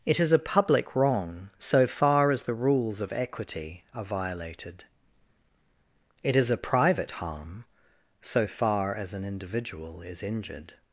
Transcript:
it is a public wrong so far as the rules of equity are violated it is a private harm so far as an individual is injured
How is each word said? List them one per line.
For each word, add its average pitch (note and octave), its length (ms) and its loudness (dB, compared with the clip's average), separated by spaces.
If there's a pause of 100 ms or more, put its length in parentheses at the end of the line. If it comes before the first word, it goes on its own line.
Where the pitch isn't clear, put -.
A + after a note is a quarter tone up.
it - 160 2
is E3 140 6
a D#3 60 8
public D#3 560 2
wrong G2 640 0
so C3 260 6
far C#3+ 460 4
as C3 120 -2
the A#2+ 100 -4
rules A#2 480 0
of G2+ 100 -4
equity G2 720 -6 (100)
are A2 120 -6
violated F2+ 800 -6 (1400)
it C3+ 140 2
is A#2+ 120 2
a A#2+ 60 4
private C3+ 640 0
harm D#2+ 460 -8 (560)
so A2 260 -2
far G2+ 480 0
as G2+ 180 -6
an G2 120 -6
individual F#2 760 -8
is F2 220 -10
injured F#2 520 -8 (180)